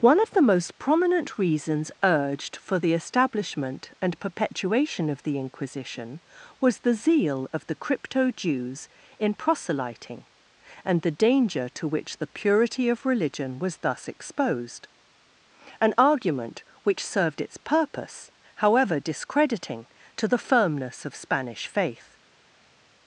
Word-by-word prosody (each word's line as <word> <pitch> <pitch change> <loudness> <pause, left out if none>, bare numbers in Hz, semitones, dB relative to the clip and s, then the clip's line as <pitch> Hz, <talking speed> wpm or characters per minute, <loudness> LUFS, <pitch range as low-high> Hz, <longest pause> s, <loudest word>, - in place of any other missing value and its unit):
One 255 +10 +8
of 450 - +2
the 390 - +5
most 190 - +4
prominent 335 +2 +2
reasons 155 -4 0
urged 145 -7 +2
for 190 -3 -2
the 170 -1 +2
establishment 170 - -1
and 180 -3 -1
perpetuation 200 - -1
of 140 0 -6
the 150 -2 -2
Inquisition 130 0 -8 0.4
was 255 -4 +3
the 240 -1 +2
zeal 165 - +2
of 160 - -5
the 160 - -3
crypto 265 - 0
Jews 135 - -4 0.3
in 210 -1 +1
proselyting 145 - -3 0.6
and 175 -4 +1
the 165 -4 -1
danger 220 - +3
to 160 - -4
which 155 0 -4
the 155 - -4
purity 230 - +2
of 240 +3 -1
religion 145 - -1
was 185 -2 -3
thus - - -3
exposed, 120 - -4 0.9
an 220 -1 +4
argument 190 - +3 0.2
which 200 -2 0
served 170 -7 0
its - - -6
purpose, 310 0 -2 0.2
however 215 - +4
discrediting 170 - -1 0.3
to 220 - 0
the 245 +2 +2
firmness 150 - +1
of 145 - -7
Spanish 120 -5 -3
faith. - - -3
185 Hz, 130 wpm, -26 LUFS, -, 0.9 s, One